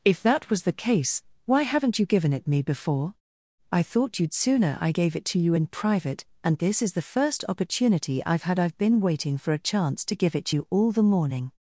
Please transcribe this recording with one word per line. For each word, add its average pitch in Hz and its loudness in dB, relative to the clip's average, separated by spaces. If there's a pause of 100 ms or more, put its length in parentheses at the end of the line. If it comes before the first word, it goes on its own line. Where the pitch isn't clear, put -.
If 196 2
that 240 2
was 202 0
the 175 0
case, 202 0 (240)
why 269 2
haven't 277 0
you 202 2
given 160 2
it 135 -4
me 143 2
before?"" 147 -2 (580)
I 175 2
thought 233 -2
you'd 165 0
sooner 233 2
I 165 0
gave 165 0
it - -8
to - -2
you 170 2
in 160 0
private, 170 -4 (200)
and 160 0
this 196 0
is 208 -2
the 170 -2
first 285 -2
opportunity 180 0
I've 165 -2
had 180 -2
I've 175 -2
been 220 2
waiting 151 -2
for 160 -2
a 151 -2
chance 170 -2
to - -4
give 175 0
it - -4
you 147 -2
all 214 0
the 220 0
morning." 143 0 (220)